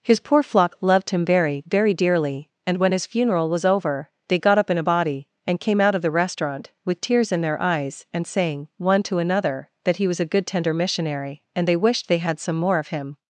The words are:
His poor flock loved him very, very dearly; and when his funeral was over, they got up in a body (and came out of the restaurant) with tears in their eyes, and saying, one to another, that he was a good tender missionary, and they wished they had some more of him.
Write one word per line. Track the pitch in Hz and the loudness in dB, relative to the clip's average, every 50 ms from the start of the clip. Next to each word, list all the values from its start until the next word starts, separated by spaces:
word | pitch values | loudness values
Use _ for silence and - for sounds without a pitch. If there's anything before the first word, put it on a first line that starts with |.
| _ | _
His | - 233 208 | 4 2 2
poor | _ - 285 294 | _ 2 2 2
flock | 277 - - 208 175 175 - _ | 2 4 2 2 2 2 0 _
loved | 190 185 185 190 - - | 2 4 4 4 2 0
him | 190 175 170 | -2 -2 2
very, | 180 180 185 170 151 143 143 - | 2 2 2 2 0 -2 -6 -4
very | - 196 196 220 214 190 | -2 0 2 2 2 2
dearly; | - 185 180 180 170 151 143 139 135 151 _ _ _ _ | 2 2 2 2 2 0 -2 -4 -8 -10 _ _ _ _
and | 185 175 175 | -4 0 0
when | 185 185 | 2 2
his | 185 185 - | 2 -2 -4
funeral | - - 226 247 240 196 170 160 160 | -4 -2 0 0 2 2 0 0 0
was | 170 170 165 | -2 0 2
over, | 185 190 202 - 156 143 135 143 _ _ _ _ - | 2 2 2 0 -2 -4 -4 -6 _ _ _ _ -2
they | 180 170 | -2 2
got | - 202 202 | 4 4 4
up | 208 208 - | 4 2 2
in | 175 170 | 0 0
a | |
body | 156 170 170 175 170 160 139 139 143 _ _ _ _ | 2 0 0 0 0 -2 -4 -6 -10 _ _ _ _
(and | - 180 175 | -4 -4 -2
came | - 220 208 202 | 0 0 2 4
out | 196 202 | 4 2
of | 202 185 | 2 2
the | 165 160 | -2 0
restaurant) | 151 170 175 180 - - 160 143 139 139 - - _ _ _ | 0 0 -2 -2 -4 -6 -6 -6 -6 -8 -12 -16 _ _ _
with | 180 180 _ | -4 -4 _
tears | - - 240 240 233 - | -2 0 0 0 2 0
in | 190 170 | 0 -2
their | 165 156 151 - | 0 -2 -2 -2
eyes, | - 180 170 151 139 139 - - - _ | -2 -2 -2 -2 -4 -6 -8 -12 -18 _
and | - 175 170 | -6 -6 -6
saying, | - - 202 180 165 147 143 147 _ _ | -4 -2 -2 -2 -2 -4 -6 -10 _ _
one | _ 180 185 190 196 202 | _ 0 2 2 2 2
to | - 196 | 0 -2
another, | 175 170 175 185 202 196 151 135 135 - _ _ _ _ | -2 0 0 0 0 -2 -2 -4 -6 -10 _ _ _ _
that | - 170 | -2 0
he | - 202 | 0 0
was | 180 175 170 | -2 0 -2
a | 175 156 | -2 0
good | - 202 185 | 0 -2 -2
tender | - - 180 165 165 160 | -2 -4 -2 -2 -2 -2
missionary, | 165 175 185 - - 165 156 147 139 139 139 147 - _ _ _ | -2 -2 -2 -2 -4 -4 -4 -6 -6 -8 -10 -12 -14 _ _ _
and | 180 175 170 | -2 0 0
they | 175 | 2
wished | 170 196 226 247 - - - | 2 2 0 0 -2 -2 -2
they | 180 170 | -2 0
had | 170 175 160 - | 0 -4 -4 -4
some | - - 160 | -4 -4 -2
more | 165 170 190 190 160 | 0 0 0 0 0
of | 151 - | -2 -4
him. | 165 147 139 139 143 _ _ _ _ | -8 -8 -8 -8 -12 _ _ _ _